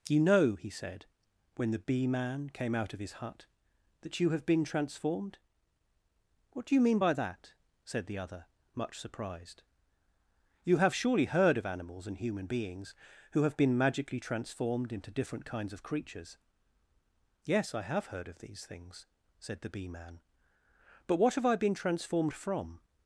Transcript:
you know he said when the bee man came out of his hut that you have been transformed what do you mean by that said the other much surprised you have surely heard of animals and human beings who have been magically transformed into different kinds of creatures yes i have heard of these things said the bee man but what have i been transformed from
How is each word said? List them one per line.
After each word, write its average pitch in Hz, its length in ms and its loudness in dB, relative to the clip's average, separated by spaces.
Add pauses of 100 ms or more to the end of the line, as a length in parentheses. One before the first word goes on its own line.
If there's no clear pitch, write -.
you 151 100 6
know 160 360 6
he 101 140 -10
said 95 360 -10 (500)
when 117 160 0
the 110 80 0
bee 127 280 0
man 127 420 -2
came 123 240 -2
out 113 200 0
of 101 60 -10
his 101 140 -8
hut - 320 -12 (560)
that - 180 -8
you 175 120 4
have 156 140 -2
been 165 180 6
transformed 160 760 -2 (1120)
what 247 140 -10
do 277 100 4
you 269 60 8
mean 233 180 8
by 185 160 6
that 110 400 -2 (320)
said 107 220 -4
the 101 100 -6
other 90 300 -8 (280)
much - 240 -6
surprised 90 640 -10 (1000)
you 175 140 6
have 185 180 4
surely 240 300 2
heard 160 320 4
of 101 100 -2
animals 90 400 -8
and 98 100 -6
human 98 300 -4
beings 98 500 -4 (360)
who 147 120 2
have 147 140 0
been 131 200 6
magically 131 420 0
transformed 120 760 -4
into 104 180 -8
different 120 340 -4
kinds 104 280 -6
of 98 100 -14
creatures - 540 -8 (1080)
yes 196 280 0
i 110 80 -4
have 131 260 -4
heard 90 200 -8
of 85 120 -16
these - 260 -16
things 90 400 -16 (340)
said - 220 -10
the - 80 -8
bee 92 180 -8
man 85 340 -12 (840)
but 175 80 4
what 226 200 4
have 247 100 -2
i 240 100 6
been 208 180 2
transformed 170 600 0
from 92 480 -6 (240)